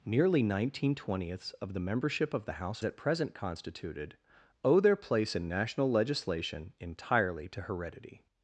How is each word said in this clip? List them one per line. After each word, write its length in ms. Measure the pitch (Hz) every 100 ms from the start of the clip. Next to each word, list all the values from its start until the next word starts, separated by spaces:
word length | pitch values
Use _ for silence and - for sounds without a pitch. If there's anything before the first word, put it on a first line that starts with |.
Nearly 360 | - 117 185 170
nineteen 540 | 110 98 127 - 139
twentieths 560 | 139 - 95 85 92 - -
of 140 | 95
the 40 | 95
membership 540 | 90 117 147 - 147
of 120 | 131
the 120 | 104 -
House 240 | 90 110
at 120 | - -
present 380 | 139 165 151
constituted, 800 | - 95 82 - - 87 73 76 - _ - _ _
owe 160 | 135 175
their 160 | 208 202
place 380 | - 113 110
in 160 | 85 85
national 420 | 90 110 - 135
legislation 840 | 110 117 147 - 82 80 76 85 _
entirely 720 | 87 82 - 120 95 82 82
to 140 | -
heredity. 640 | 90 90 85 - - - _ _